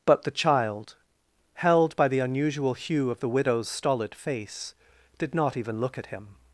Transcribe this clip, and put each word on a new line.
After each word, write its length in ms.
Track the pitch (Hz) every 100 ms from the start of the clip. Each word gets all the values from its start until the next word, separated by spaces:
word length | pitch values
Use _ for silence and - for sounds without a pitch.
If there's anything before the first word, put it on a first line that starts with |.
But 180 | - 143
the 80 | -
child, 640 | - 165 139 110 104 110 - _ _ _ _ _
held 420 | - 175 170 160
by 120 | - 139
the 120 | 131
unusual 540 | 127 131 151 147 135
hue 380 | 120 - 156 131
of 100 | 117
the 80 | 123
widow's 400 | 127 131 117 107
stolid 460 | - 151 127 107
face, 600 | - 160 127 104 - - _ _ _ _ _
did 160 | 160
not 220 | 170 143 127
even 240 | 110 110
look 180 | 127 -
at 80 | -
him. 220 | 98 104 98 _